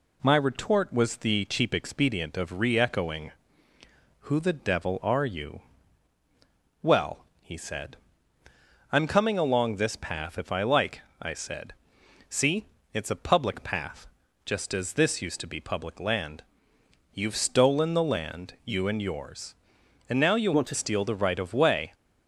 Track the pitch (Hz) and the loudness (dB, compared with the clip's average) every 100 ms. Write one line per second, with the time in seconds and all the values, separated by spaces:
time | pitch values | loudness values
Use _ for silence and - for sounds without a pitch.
0 | _ _ 131 147 139 - - 208 180 120 | _ _ 4 4 4 -2 2 2 2 0
1 | 117 - 113 104 98 - 123 - - - | 0 0 0 0 0 0 0 0 -4 0
2 | 139 90 78 92 85 90 120 113 120 - | 0 0 -4 -4 -4 -2 2 4 2 0
3 | 85 78 78 - _ _ _ _ - _ | -2 -6 -10 -16 _ _ _ _ -20 _
4 | _ _ - 147 175 151 - 87 92 95 | _ _ -4 -2 0 -2 0 0 0 -2
5 | 104 127 139 85 73 - - _ _ _ | 0 0 0 -6 -10 -12 -18 _ _ _
6 | _ _ _ _ _ _ _ _ 151 131 | _ _ _ _ _ _ _ _ 4 4
7 | 73 - _ _ _ 82 - 73 73 - | 4 -10 _ _ _ -12 -8 -8 -10 -16
8 | _ _ _ _ - _ _ _ _ 143 | _ _ _ _ -20 _ _ _ _ 0
9 | 156 202 220 202 147 123 117 98 110 - | 4 2 2 0 2 2 2 0 -2 -2
10 | - 80 80 - 90 92 110 143 87 - | -6 -4 -4 -6 -4 -2 4 2 2 -6
11 | - _ 85 76 - 73 - - _ _ | -20 _ -8 -8 -8 -10 -10 -20 _ _
12 | - - - - 139 190 - _ _ 110 | -20 -20 -10 0 0 0 -6 _ _ -6
13 | - 107 - 175 113 - - 87 69 - | -4 -6 2 2 2 -4 -6 -6 -6 -12
14 | - _ _ _ - 101 - 98 90 - | -20 _ _ _ -4 -4 -2 -4 -2 2
15 | 156 - 87 - 82 80 - 85 82 - | 2 0 -6 -8 -10 -10 -6 -6 -6 -6
16 | 95 110 76 76 - _ _ _ _ _ | -2 -2 -4 -12 -20 _ _ _ _ _
17 | _ - 107 104 - - 131 143 160 165 | _ -6 -4 -2 2 4 6 4 0 0
18 | 165 98 78 85 90 - - 95 95 107 | 0 -2 -4 -10 -14 -14 -6 -2 -2 -2
19 | 98 73 67 - - _ _ _ _ _ | -4 -6 -10 -14 -18 _ _ _ _ _
20 | _ 127 156 220 214 151 127 139 - 104 | _ 2 2 2 2 2 0 -4 -2 0
21 | 101 101 98 90 92 120 156 87 78 _ | 0 0 0 0 -2 2 4 2 -4 _
22 | _ _ | _ _